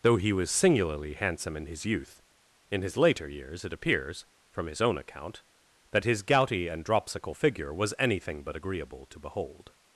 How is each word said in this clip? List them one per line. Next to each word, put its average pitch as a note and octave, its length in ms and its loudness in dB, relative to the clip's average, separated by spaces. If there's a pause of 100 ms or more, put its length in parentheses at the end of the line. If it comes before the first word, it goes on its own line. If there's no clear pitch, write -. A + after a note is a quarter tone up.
Though A#2 140 6
he G2+ 180 2
was F#2 160 0
singularly D#2 640 4
handsome E2 420 -4
in D#2 120 -8
his D#2+ 180 -10
youth, F#2+ 360 -4 (480)
in G2 120 -2
his F#2 160 -4
later C3 320 4
years C#2+ 340 -10
it F#2 100 -6
appears, E2 520 -2 (240)
from F2 180 -6
his D#2 140 -4
own A2 160 4
account, D2 460 -12 (480)
that G#2 140 2
his A2 180 0
gouty C3 440 4
and E2 160 -6
dropsical - 520 0
figure D#2+ 380 0
was G2+ 260 0
anything F2+ 440 -2
but D2 120 -8
agreeable D2+ 520 -8
to - 120 -20
behold. D2+ 540 -10 (220)